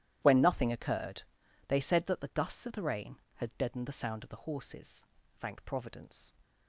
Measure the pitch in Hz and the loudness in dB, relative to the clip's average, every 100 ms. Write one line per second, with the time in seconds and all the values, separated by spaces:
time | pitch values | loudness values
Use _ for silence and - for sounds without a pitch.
0 | _ _ 147 131 160 - 120 117 - 101 | _ _ 8 8 8 4 0 0 -2 -2
1 | 95 98 - _ _ _ - 139 - 170 | -2 -10 -16 _ _ _ -2 0 4 2
2 | 170 131 - - 160 - 240 220 165 107 | 2 -4 -2 -2 -2 -4 -6 -4 -2 -4
3 | 110 120 _ - 120 _ 123 127 123 - | -6 -14 _ -6 -6 _ -2 -2 -4 -2
4 | 117 110 113 - - 143 - - - - | -4 -6 -10 -12 -8 -6 -6 -8 -8 -10
5 | - _ _ _ 110 98 - 131 123 - | -12 _ _ _ -10 -10 -6 -6 -6 -14
6 | - - - _ _ _ | -10 -8 -8 _ _ _